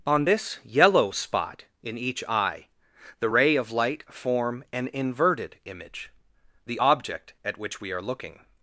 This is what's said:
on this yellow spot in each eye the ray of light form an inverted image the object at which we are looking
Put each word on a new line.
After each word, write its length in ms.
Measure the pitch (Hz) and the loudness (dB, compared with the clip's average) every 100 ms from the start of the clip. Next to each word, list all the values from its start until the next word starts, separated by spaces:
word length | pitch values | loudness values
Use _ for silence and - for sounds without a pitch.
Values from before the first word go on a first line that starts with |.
| - | 2
on 180 | 147 | 2
this 360 | 147 214 - - | 4 2 -2 -14
yellow 460 | - 117 190 185 101 | -2 6 6 6 2
spot 540 | - - 98 85 - - _ | -2 -2 -2 -2 -10 -20 _
in 160 | 117 117 | -10 -6
each 240 | 123 123 - | -6 -6 -2
eye 400 | 110 98 82 - _ _ _ - - | 0 0 -4 -18 _ _ _ -20 -4
the 100 | 113 | 2
ray 300 | 117 143 147 | 4 4 2
of 160 | 110 | 0
light 320 | 113 120 147 - | 0 0 -2 -12
form 500 | - 127 123 120 120 - | -8 -2 0 -2 -6 -8
an 160 | 127 127 | -6 -6
inverted 680 | 135 131 123 175 143 85 - | -4 -4 2 2 2 -6 -12
image 480 | - 90 85 - - _ _ _ - _ 117 | -16 -14 -14 -16 -18 _ _ _ -20 _ -10
the 140 | 120 | 0
object 560 | 131 147 - 82 - _ | 2 2 -2 -12 -14 _
at 140 | 104 101 | -8 -6
which 220 | 104 - | -8 -8
we 120 | 98 | -8
are 100 | 92 | -6
looking 380 | 101 127 - - _ _ | -6 -8 -10 -18 _ _